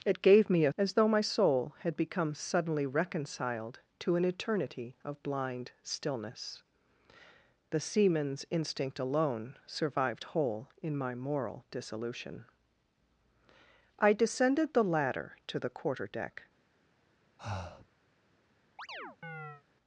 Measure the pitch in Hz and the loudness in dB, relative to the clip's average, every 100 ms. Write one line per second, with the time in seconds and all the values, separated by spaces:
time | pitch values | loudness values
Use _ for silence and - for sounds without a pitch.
0 | 208 185 196 208 202 175 147 - 196 - | 0 4 10 10 8 4 4 2 0 4
1 | 220 214 214 - 185 131 139 - 175 156 | 4 4 0 4 4 4 0 -4 -6 -2
2 | 160 190 156 147 - 180 165 151 139 139 | -2 0 -2 -4 -2 0 0 -2 0 0
3 | 180 170 143 - 123 117 113 - _ _ | -2 -4 -6 -4 -4 -2 -6 -12 _ _
4 | - 175 180 185 - 214 135 - 120 - | 0 2 0 -2 -2 -2 -2 -6 -12 -10
5 | 143 143 143 139 131 123 120 _ - - | -12 -8 -6 -4 -4 -6 -10 _ -12 -6
6 | 156 131 107 - - - _ _ _ _ | -4 -4 -8 -10 -14 -14 _ _ _ _
7 | _ - - - _ _ _ 160 - 214 | _ -20 -20 -20 _ _ _ -4 0 4
8 | 202 160 143 139 - 170 151 - 139 - | 4 4 -2 -6 -4 -4 -2 -4 -6 -4
9 | 131 147 156 113 117 - - - 151 143 | -2 0 0 -2 -8 -14 -14 -4 -2 0
10 | 131 113 - 170 135 107 - _ 160 143 | -2 -4 -4 0 0 -2 -10 _ -6 -4
11 | 127 123 131 147 110 127 _ 123 - 110 | -4 -4 -4 -2 -4 -8 _ -10 -8 -8
12 | 117 120 - 90 113 _ _ _ _ _ | -6 -8 -12 -14 -18 _ _ _ _ _
13 | _ _ _ _ _ - - _ _ - | _ _ _ _ _ -20 -20 _ _ 2
14 | 208 208 220 - 254 277 320 247 202 160 | 4 6 2 4 2 4 2 2 2 2
15 | 135 - - - - 147 127 - 160 127 | 2 -2 -8 -14 -8 -6 -6 -4 -4 -4
16 | 101 113 - - - _ _ _ _ _ | -6 -8 -10 -12 -20 _ _ _ _ _
17 | _ _ _ _ - 98 85 - - _ | _ _ _ _ -10 -8 -10 -16 -20 _
18 | _ _ _ _ _ _ _ - - 640 | _ _ _ _ _ _ _ -20 -14 -12
19 | - - 784 151 - - _ _ | -14 -14 -12 -10 -12 -16 _ _